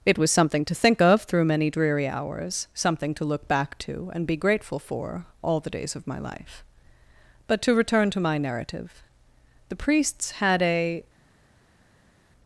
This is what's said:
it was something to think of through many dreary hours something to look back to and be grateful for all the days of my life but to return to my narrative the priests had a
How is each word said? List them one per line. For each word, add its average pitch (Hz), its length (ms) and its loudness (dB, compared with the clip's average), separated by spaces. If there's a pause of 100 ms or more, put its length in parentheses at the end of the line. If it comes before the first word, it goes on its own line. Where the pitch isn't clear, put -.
it 190 120 4
was 156 140 2
something 151 340 4
to 170 100 -4
think 233 280 4
of 185 220 6
through 170 200 2
many 156 260 2
dreary 147 380 0
hours 147 680 -6
something 156 420 -2
to - 80 -4
look 147 240 -4
back 143 320 -2
to 156 340 -10
and 170 120 -4
be 165 100 0
grateful 190 440 -2
for 135 460 -8 (160)
all 160 180 0
the 160 100 -8
days - 240 -6
of - 140 -10
my 135 100 -6
life - 460 -12 (840)
but 220 140 2
to 247 120 4
return 226 380 4
to 196 80 -2
my 156 180 0
narrative 131 540 -6 (760)
the 185 80 -8
priests - 560 0
had 185 300 2
a 170 420 0 (1400)